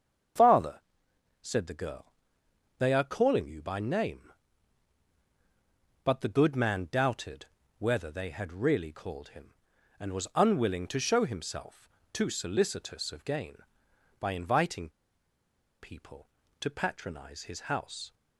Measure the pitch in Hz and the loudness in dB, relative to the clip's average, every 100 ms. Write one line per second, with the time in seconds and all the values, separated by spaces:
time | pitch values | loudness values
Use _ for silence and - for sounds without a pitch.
0 | _ _ _ - 240 160 78 - _ _ | _ _ _ 8 10 10 4 -8 _ _
1 | _ _ _ _ - 117 85 82 80 65 | _ _ _ _ -2 -2 -2 -8 -8 -8
2 | - _ _ _ _ _ _ _ 127 135 | -16 _ _ _ _ _ _ _ 2 2
3 | 139 - 254 220 73 78 73 98 107 190 | 0 2 4 4 -2 -8 -6 -4 -2 -2
4 | 170 67 - _ _ _ _ _ _ _ | -4 -6 -20 _ _ _ _ _ _ _
5 | _ _ _ _ _ _ _ _ _ _ | _ _ _ _ _ _ _ _ _ _
6 | - 131 117 131 156 135 113 98 87 127 | 0 0 2 4 4 4 2 0 0 0
7 | 131 117 - 71 - _ _ _ 107 120 | 0 -2 -10 -14 -18 _ _ _ 0 0
8 | 80 80 92 78 95 87 135 131 80 - | -2 -6 -8 -6 -8 -2 2 2 -2 -10
9 | 98 71 - 82 71 _ _ _ _ _ | -10 -10 -14 -18 -20 _ _ _ _ _
10 | 101 92 - - 214 180 110 90 90 135 | -6 -4 -2 4 4 4 2 0 -4 -4
11 | - - 185 95 - - - - _ _ | 2 2 2 -4 -6 -10 -12 -20 _ _
12 | _ - 196 - 87 101 208 - - - | _ -2 -2 -2 -2 0 0 -2 -10 -10
13 | - - - 147 82 - _ _ _ _ | -10 -8 -6 -6 -6 -14 _ _ _ _
14 | _ _ 101 92 85 131 170 - 82 _ | _ _ -4 -2 2 2 2 -4 -12 _
15 | _ _ _ _ _ _ _ _ - 80 | _ _ _ _ _ _ _ _ -18 -18
16 | - 69 - _ _ _ 143 - 185 - | -16 -20 -20 _ _ _ -8 -2 -4 -2
17 | - 73 67 73 - - - 139 - - | -10 -10 -14 -14 -12 -12 -4 -4 -4 -14
18 | - _ _ | -16 _ _